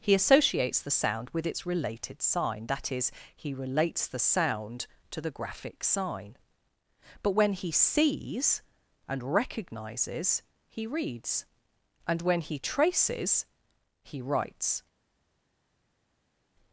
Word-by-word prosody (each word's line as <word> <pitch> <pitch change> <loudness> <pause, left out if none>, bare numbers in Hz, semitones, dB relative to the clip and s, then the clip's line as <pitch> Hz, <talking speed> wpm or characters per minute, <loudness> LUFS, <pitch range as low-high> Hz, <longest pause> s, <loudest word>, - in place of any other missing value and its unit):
He 200 - +5
associates 235 - +5
the 145 - -7
sound 115 -1 +1
with 165 0 -4
its 170 - -4
related 160 -11 -4
sign; 110 0 +1
that 135 +3 -3
is, 125 -1 0 0.2
he 145 -3 -7
relates 135 +5 0
the 130 - -8
sound 120 - +1 0.2
to - - -6
the - - -3
graphic - - -10
sign. 170 - -1 0.8
But 200 -2 0
when 210 -1 +4
he 180 -2 -5
sees 285 - +4 0.4
and 135 0 -4
recognises, 140 - -1 0.3
he 220 0 -6
reads; 225 - -3 0.6
and 170 0 -1
when 175 -1 +2
he 155 -1 -6
traces, 350 - +3 0.6
he 140 -4 -10
writes. 135 +3 -1
160 Hz, 115 wpm, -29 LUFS, 125-200 Hz, 0.8 s, He